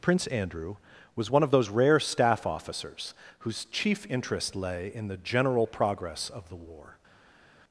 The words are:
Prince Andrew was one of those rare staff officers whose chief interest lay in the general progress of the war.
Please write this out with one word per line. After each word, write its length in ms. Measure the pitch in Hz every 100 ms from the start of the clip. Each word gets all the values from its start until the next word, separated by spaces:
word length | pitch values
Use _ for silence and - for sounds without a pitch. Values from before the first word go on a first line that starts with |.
Prince 260 | - 180 -
Andrew 500 | 123 95 85 82 104 - - -
was 140 | - 104
one 140 | 139
of 80 | 151
those 180 | 135 104
rare 300 | 107 135 156
staff 460 | - - 120 110
officers 680 | 92 80 - - 76 - - - - _
whose 260 | 117 107
chief 400 | - - 208 202 -
interest 480 | 127 - 98 -
lay 360 | 98 92 90 98
in 140 | 117 107
the 100 | 95
general 500 | 87 123 135 123 110
progress 640 | - 107 101 87 78 -
of 200 | 123 -
the 60 |
war. 420 | 90 85 80 - - _ _ _ _ _ _ _